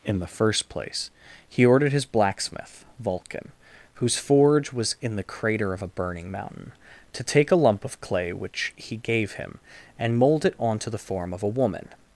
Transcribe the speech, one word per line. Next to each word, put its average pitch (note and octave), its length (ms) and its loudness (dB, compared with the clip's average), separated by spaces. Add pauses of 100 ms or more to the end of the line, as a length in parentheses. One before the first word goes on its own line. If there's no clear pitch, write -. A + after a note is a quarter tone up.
In G2+ 140 0
the F2 80 -6
first - 420 -2
place, - 420 -8 (360)
he - 180 4
ordered C3+ 260 6
his C#3 140 0
blacksmith - 760 -2 (240)
Vulcan, - 460 -6 (460)
whose - 220 -2
forge D3 540 4
was A#2 300 -2
in A2+ 140 -4
the G2 80 -4
crater A2 500 -2
of F#2 80 -8
a F#2+ 60 -6
burning F2+ 440 -6
mountain, G1+ 400 -12 (420)
to - 100 -10
take - 280 4
a F#3 40 8
lump B2 300 4
of - 160 -12
clay F2+ 320 -2
which - 420 -8
he - 200 -10
gave A2+ 380 -2
him, - 240 -12 (420)
and A#2 180 0
mold D3 280 4
it - 140 2
onto A2 300 -2
the G#2+ 80 -6
form F2+ 360 -6
of G#2 100 -6
a G#2 40 0
woman. A2+ 420 0 (260)